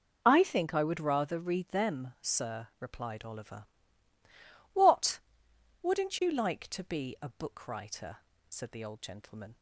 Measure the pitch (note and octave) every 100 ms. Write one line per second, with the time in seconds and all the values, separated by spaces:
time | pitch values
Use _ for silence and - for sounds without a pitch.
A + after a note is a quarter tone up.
0 | _ _ A#3 D4+ F#4+ G3+ D#3+ D#3 D3+ E3
1 | D3+ C#3+ D3 E3+ F3 F3+ F3+ F#3+ G#3+ C#3
2 | B2+ - - - A#2 A2+ A2 _ B2+ -
3 | A#2+ A2 A2+ A2 G#2+ G#2+ G#2 _ _ _
4 | _ _ _ - - - _ F#4+ F#4+ B3
5 | - - _ _ _ _ _ _ F4 F#4+
6 | F#4+ - F4+ C#4+ G#3 - - - F3+ D#3+
7 | C3 - C#3 - D#3 - - A2 G2+ -
8 | F2 F2 _ _ _ - A#2+ A2+ G#2+ A2
9 | - G2 - A2 G2+ A#2+